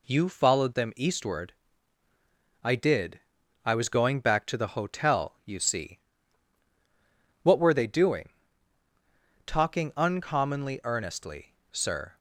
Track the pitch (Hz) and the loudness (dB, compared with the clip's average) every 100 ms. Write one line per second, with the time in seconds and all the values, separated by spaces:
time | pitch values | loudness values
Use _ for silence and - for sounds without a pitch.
0 | - 139 180 - 131 135 131 123 117 - | 0 0 0 4 4 4 2 -2 -4 -2
1 | 127 - 107 82 87 _ _ _ _ _ | -4 -2 -6 -6 -8 _ _ _ _ _
2 | _ _ _ _ _ _ 123 123 151 131 | _ _ _ _ _ _ -2 0 2 0
3 | 85 - _ _ _ _ 117 113 120 123 | -2 -10 _ _ _ _ -2 -2 0 0
4 | 123 139 120 104 - 120 110 - 104 - | 2 2 2 0 0 -6 -4 -4 -8 -2
5 | 151 113 78 _ - 98 - 90 76 - | 0 0 -2 _ -12 -4 -2 -4 -8 -16
6 | _ _ _ _ _ _ _ _ _ _ | _ _ _ _ _ _ _ _ _ _
7 | _ _ _ _ 170 165 170 139 113 156 | _ _ _ _ 4 6 6 4 0 2
8 | 185 92 - _ _ _ _ _ _ _ | 2 0 -10 _ _ _ _ _ _ _
9 | _ _ _ _ - 156 165 - 151 - | _ _ _ _ -4 0 0 0 -6 0
10 | 170 180 - 147 139 143 139 135 120 117 | 0 0 -2 -2 -2 -2 -6 -6 -4 -4
11 | 95 - - 73 - _ _ - - 78 | -6 -10 -12 -14 -18 _ _ -6 -4 -4
12 | - _ | -8 _